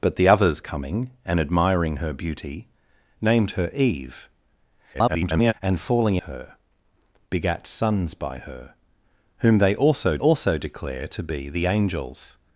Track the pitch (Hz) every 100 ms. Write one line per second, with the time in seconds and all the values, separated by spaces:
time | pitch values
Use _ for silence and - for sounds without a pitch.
0 | 92 - 92 101 95 76 - 73 69 98
1 | 127 _ - 85 76 85 90 92 82 71
2 | 80 69 82 76 73 73 - _ _ _
3 | _ _ 110 117 101 - 85 139 135 76
4 | 64 - - _ _ _ _ _ _ -
5 | 120 85 85 82 117 - 95 92 - 120
6 | 110 92 - 65 65 - _ _ _ _
7 | _ _ _ 92 87 85 - - 113 104
8 | 87 - 71 64 - 65 64 _ _ _
9 | _ _ _ _ 117 107 98 104 147 147
10 | 92 73 151 156 - 80 78 - 73 65
11 | 73 - 80 76 69 85 87 104 101 85
12 | 64 62 - - _